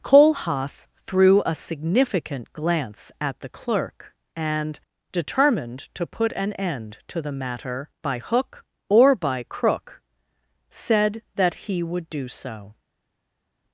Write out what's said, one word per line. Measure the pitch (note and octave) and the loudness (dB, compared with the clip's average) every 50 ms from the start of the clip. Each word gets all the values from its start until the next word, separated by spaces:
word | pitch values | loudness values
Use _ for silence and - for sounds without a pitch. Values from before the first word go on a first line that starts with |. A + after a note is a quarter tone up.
| - | 2
Kohlhaas | - C4+ C#4+ D4 D#4 D4+ - - F3 D3 C3+ C3+ D3 - - - _ _ _ _ | 8 8 8 8 8 4 0 -4 -4 -2 -2 -4 -6 -8 -12 -18 _ _ _ _
threw | - F#3+ F#3 F#3+ F#3+ G3 G3+ - | -4 2 4 6 6 6 4 2
a | - D#3+ | 0 -4
significant | - - - E3 C#3+ D3+ E3 F3+ A#3+ C4+ - - E3+ - - D3 B2+ A#2 _ | -4 -6 -10 -8 -4 -2 0 2 2 0 2 0 -4 -4 -4 -8 -8 -8 _
glance | _ - D3+ E3+ E3+ D#3+ C3 G#2+ G#2 - - - - _ | _ -4 -2 0 0 0 -2 -6 -10 -16 -18 -18 -8 _
at | D3+ C#3+ C3 _ | -4 -4 -4 _
the | - C3 | -12 -14
clerk | - - - A#3+ A3+ F3+ A#2+ - _ _ - - _ _ _ _ _ | -14 -10 -4 -2 -2 -2 -2 -4 _ _ -20 -20 _ _ _ _ _
and, | E3 D#3+ D#3 D3+ D#3 D3+ D#3 D3+ - _ _ _ _ _ _ | -6 -4 -2 -2 -2 -4 -4 -8 -10 _ _ _ _ _ _
determined | - F3+ D#3 - - C4 C#4 D4 B3 E3 B2 A#2 A#2+ C3+ - _ _ | -6 -4 -4 -2 2 2 4 4 4 0 -2 -6 -10 -12 -14 _ _
to | - F3 | -8 -8
put | - - - A3+ A3 | -8 -2 -2 -2 -2
an | - - G3 F#3 - | 0 -4 -4 -4 -4
end | - G3 F3+ D3 B2 A2 G#2+ G2+ - _ - | -4 -4 -4 -4 -6 -8 -12 -14 -16 _ -8
to | - E3+ | -8 -6
the | C#3+ D3 | -6 -4
matter | C#3 C3+ C3 B2+ B2 A#2+ - C3 B2 B2+ D3 _ _ _ | -6 -4 -4 -6 -6 -6 -6 -6 -6 -6 -8 _ _ _
by | - D3 C3 A#2+ | -4 -4 -4 -4
hook | - - A#3 B3 C4+ _ - - _ _ _ _ _ _ | -2 0 0 0 0 _ -12 -20 _ _ _ _ _ _
or | G3+ A3 B3+ C#4 C4+ | 6 8 8 8 6
by | F#3 - C#3+ C3 B2+ A#2+ _ | 4 0 -2 -2 -2 -6 _
crook, | - - - A3 A2+ - _ - - - _ _ _ _ _ _ _ _ _ _ _ _ _ _ | -6 0 2 2 2 0 _ -18 -20 -20 _ _ _ _ _ _ _ _ _ _ _ _ _ _
said | - - - - A3+ G#3+ G#3+ G#3+ G#3 A3+ _ _ _ | -12 -10 -2 0 2 2 2 0 -2 -6 _ _ _
that | - F#3+ F3 - - - | 0 0 0 0 -4 -6
he | - F#3+ F3 | -4 -2 -2
would | E3+ E3 E3+ F3+ E3 _ | -2 -2 -4 -6 -6 _
do | - D3 C3 B2 | -6 -6 -6 -6
so. | - - - C3 A2+ G#2+ G2+ G#2 G#2+ _ _ _ _ _ _ _ _ _ _ _ _ _ _ _ _ _ _ _ | -8 -10 -10 -10 -10 -10 -14 -16 -20 _ _ _ _ _ _ _ _ _ _ _ _ _ _ _ _ _ _ _